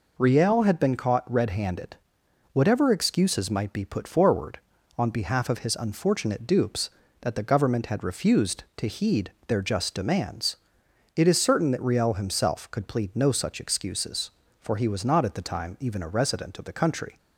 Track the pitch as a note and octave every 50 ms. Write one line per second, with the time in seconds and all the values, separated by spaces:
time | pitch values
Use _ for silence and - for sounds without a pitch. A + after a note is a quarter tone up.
0 | _ _ _ - B2 B2+ B2+ C#3+ F3 G3+ A3 A#3 A3 G3+ F#3 - D#3 C3+ B2+ -
1 | - B2+ B2 B2+ - - A#2+ A#2+ A#2 A2+ F#2 G#2+ G#2+ F#2 F2+ - - - - _
2 | _ _ _ _ _ _ _ _ _ _ _ C3+ C#3 F#3 A#3+ B3+ D4 C4+ G#3+ E3
3 | - - - - F#3 F#3+ - - F#2+ - G#2+ G2 G#2 G2+ _ G#2 F#2+ - - G#2+
4 | - - - D#3+ F#3+ F#3 A2 F2+ - - - - _ _ _ _ _ _ _ -
5 | A#2+ A#2 A2+ A#2 G2 - B2+ B2+ A#2+ - A#2+ - - A2+ - - A#2 G#2+ - -
6 | - F#3+ G#3 - - A2 G2+ - A#2 A#2 F#3 G3 G#2+ - - - - - _ _
7 | _ _ _ _ - B2 A2+ - A2 - C#3 C#3+ C#3+ B2+ A#2+ A#2 A2+ - A2 F#2+
8 | - F#2 F2+ - - G3+ B3 F3+ G#2+ F#2 - - - _ _ - - A2 - -
9 | G3 A3 F#3+ A2 F#2 - _ _ _ - A#2+ G2+ F#2+ - - F2+ - - _ G2
10 | F#2 A#2 F3 G3 B2 - - - - - - _ _ _ _ _ _ _ _ _
11 | _ _ _ - D#3+ F3+ E3 - - - C4+ - F3 C#3+ B2+ - - B2 B2 A#2+
12 | A#2 A#2 G#2+ G2 G2+ F#2+ - - - F2+ - - - - - A2 F#2+ - - A#2+
13 | G#2+ F#2+ - A2+ C3+ C#3+ A#2+ - - - - - - - - - - G2 F2 -
14 | - - - - - - _ _ _ _ _ _ _ - A2 G2+ A#2+ A2 G2+ F#2+
15 | G2 B2 D3+ E3+ C3+ G2+ - G#2 F2+ - - F2 E2+ E2+ G2+ _ C3 B2 G#2 G2
16 | E2+ D#2+ G2 A2 C#3 - - - - F2+ - - - F#2 - - D#3+ E3 - -
17 | - - - _ _ _ _